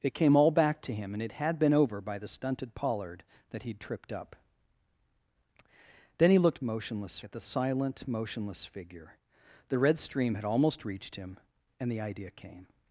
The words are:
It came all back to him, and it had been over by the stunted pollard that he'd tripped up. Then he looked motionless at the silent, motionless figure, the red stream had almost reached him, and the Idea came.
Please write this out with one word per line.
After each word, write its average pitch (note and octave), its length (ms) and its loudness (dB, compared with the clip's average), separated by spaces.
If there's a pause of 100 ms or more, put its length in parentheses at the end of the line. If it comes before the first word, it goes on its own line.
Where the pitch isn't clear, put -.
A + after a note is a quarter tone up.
It C#3 140 -2
came D3 200 6
all D3 160 8
back D3+ 320 2
to A#2+ 120 -6
him, G2+ 180 -6
and G#2 80 -4
it A2+ 120 -6
had D#3 260 -2
been D3+ 140 6
over A#2+ 280 4
by G2+ 160 -6
the G2+ 100 -8
stunted C3 460 -6
pollard G2+ 500 -4 (280)
that A2 120 -8
he'd A2 160 -8
tripped - 320 -10
up. F#2+ 240 -10 (1800)
Then F3 140 8
he F#3+ 80 8
looked E3+ 220 4
motionless A2 600 -6
at G#2 80 -18
the A#2 80 -10
silent, C3 680 -4
motionless A2 580 -6
figure, F2 520 -16 (500)
the B2+ 120 -2
red D3+ 180 4
stream B2 360 -2
had G2+ 100 -6
almost B2+ 400 0
reached F#2+ 320 -8
him, F#2 220 -12 (420)
and A#2+ 100 -4
the A2 120 -4
Idea G2+ 280 -8
came. F#2 380 -18 (240)